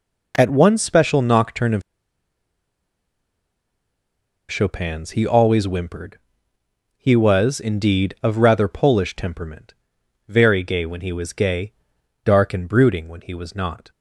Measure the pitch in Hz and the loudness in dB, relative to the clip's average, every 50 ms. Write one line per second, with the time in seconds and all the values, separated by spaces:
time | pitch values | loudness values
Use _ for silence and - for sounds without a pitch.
0 | _ _ _ _ _ _ - - 127 127 139 135 160 202 220 220 - - - 170 | _ _ _ _ _ _ 0 0 0 2 4 4 4 4 4 2 -4 0 2 2
1 | 156 - - 143 127 120 120 113 117 - - - 120 117 110 101 - _ _ _ | 2 2 0 0 2 4 2 2 2 0 -4 -4 -2 -2 -2 -4 -6 _ _ _
2 | _ _ _ _ _ _ _ _ _ _ _ _ _ _ _ _ _ _ _ _ | _ _ _ _ _ _ _ _ _ _ _ _ _ _ _ _ _ _ _ _
3 | _ _ _ _ _ _ _ _ _ _ _ _ _ _ _ _ _ _ _ _ | _ _ _ _ _ _ _ _ _ _ _ _ _ _ _ _ _ _ _ _
4 | _ _ _ _ _ _ _ _ _ - - - 104 90 - - 92 82 80 80 | _ _ _ _ _ _ _ _ _ -14 -4 -4 -4 -4 -4 -6 -8 -8 -8 -10
5 | 80 - - 110 110 104 - 117 117 110 113 110 98 95 92 90 87 85 - 87 | -12 -8 -6 -4 -4 0 2 2 4 4 2 0 0 -2 -6 -6 -6 -8 -12 -14
6 | 85 - - _ _ _ _ _ _ _ _ _ _ _ _ _ _ _ _ _ | -16 -16 -18 _ _ _ _ _ _ _ _ _ _ _ _ _ _ _ _ _
7 | _ 135 123 117 110 107 98 95 104 131 139 - - 110 107 104 104 104 98 95 | _ 2 2 4 4 4 2 2 0 -2 -4 -6 -6 -6 -6 -2 0 0 0 0
8 | 95 92 - _ - 113 104 113 117 117 113 104 104 95 - - - 143 127 101 | -2 -4 -6 _ -4 -4 0 4 4 4 4 2 0 -4 -2 0 2 2 2 2
9 | 90 - - - - 92 82 - 87 80 76 - _ _ _ _ _ _ _ _ | 0 -4 -8 -10 -10 -10 -8 -10 -12 -14 -14 -18 _ _ _ _ _ _ _ _
10 | _ _ _ _ _ - 101 117 117 113 101 92 90 - 92 90 85 82 85 87 | _ _ _ _ _ 0 2 4 4 4 4 0 -2 -4 -4 -4 -4 -6 -8 -8
11 | 92 92 87 87 87 - - - 107 95 90 87 98 107 _ _ _ _ _ _ | -8 -6 -6 -6 -8 -10 -2 -2 -2 0 0 -4 -6 -10 _ _ _ _ _ _
12 | _ _ _ _ _ 107 101 98 98 - - 92 90 85 101 120 135 123 92 82 | _ _ _ _ _ 4 4 4 4 2 -4 -8 -6 0 4 4 4 4 2 -2
13 | 78 80 82 85 - - 90 85 87 85 - 98 92 87 78 - _ - _ _ | -10 -12 -16 -18 -14 -14 -12 -12 -12 -10 -8 -6 -6 -6 -6 -10 _ -20 _ _